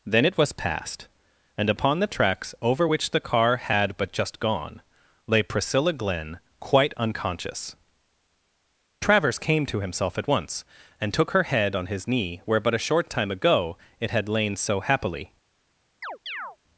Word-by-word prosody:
Then - - +5
it - - +2
was - - +4
past, - - -5 0.5
and 105 0 +1
upon 140 - +2
the 210 - +2
tracks 95 - 0
over 130 +9 +2
which 155 -1 +1
the 160 - +3
car 120 -1 +3
had 100 -3 0
but - - -3
just - - -3
gone - - -3 0.5
lay 110 -1 +4
Priscilla 135 - +1
Glenn 90 - -5 0.2
quite 135 +1 +4
unconscious! 115 -2 -4 1.3
Travers 210 0 +5
came 155 -2 +1
to 105 -5 -3
himself 90 -3 -3
at - - -3
once, - - -1 0.4
and 105 -1 -3
took 160 - +2
her 190 -1 +5
head 100 - +1
on 90 -2 -2
his 95 +1 -6
knee 100 -8 -2
where 110 0 +2
but 115 +2 +1
a 115 - 0
short 165 +3 +1
time 105 - -1
ago 95 -1 +2 0.2
it - - -3
had 105 -1 0
lain 105 -2 0
so 100 +1 0
happily. 135 +5 -1
110 Hz, 160 wpm, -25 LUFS, 100-140 Hz, 1.3 s, Then